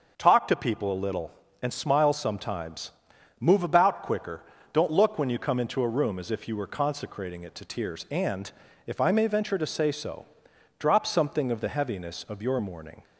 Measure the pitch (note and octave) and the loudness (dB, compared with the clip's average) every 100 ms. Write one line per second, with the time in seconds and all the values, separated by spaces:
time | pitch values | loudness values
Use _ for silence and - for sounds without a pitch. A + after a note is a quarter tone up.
0 | _ - E3+ A3+ A#3 B2+ B2+ G#2 G2+ F#2+ | _ 2 6 6 4 0 0 0 -2 -2
1 | G2 F#2 D#2+ - _ _ B2 - D3+ C#3+ | -2 -4 -6 -14 _ _ -6 -4 2 4
2 | D3+ - A2+ G#2 - F#2 E2 E2 - _ | 4 2 -2 -4 -4 -6 -6 -10 -16 _
3 | _ _ _ _ C#3 F#3+ E3+ E3+ F#3+ - | _ _ _ _ 4 4 6 6 6 2
4 | - G#2 - E2 - - - D3+ E3 D#3 | -4 -4 -4 -12 -14 -20 -2 0 4 4
5 | G#3+ G#3+ C3+ A#2+ - B2 A#2+ - A#2+ A#2 | 4 4 -2 0 0 0 0 0 0 2
6 | B2+ F#2 F2+ A2 - G#2+ G2 - D3 D3 | 0 -2 -4 -4 -4 -6 -6 -2 -2 -2
7 | - - F#2 F2 F2 - G2 - G2+ D#2+ | -10 -8 -8 -8 -12 -14 -10 -6 -6 -6
8 | - D#3 F3 G2 G2 - - _ - - | -6 -4 -2 -4 -8 -14 -20 _ -10 0
9 | C#3 G#3+ A3 G#3 G#3 F#3+ D3+ - D3+ C#3+ | 2 2 2 0 -2 -2 -2 0 -2 -2
10 | F#2+ D#2+ - _ _ _ _ _ D3+ G#3 | -8 -10 -16 _ _ _ _ _ 2 2
11 | - - D3 - C3 A2+ G2+ C#3 C3+ G2 | 2 0 2 0 -2 -2 -2 -2 -4 -4
12 | F2 - - G#2 A2+ C3 G2+ E2+ D#2 - | -8 -10 -12 -6 -2 -2 -4 -8 -14 -18
13 | _ | _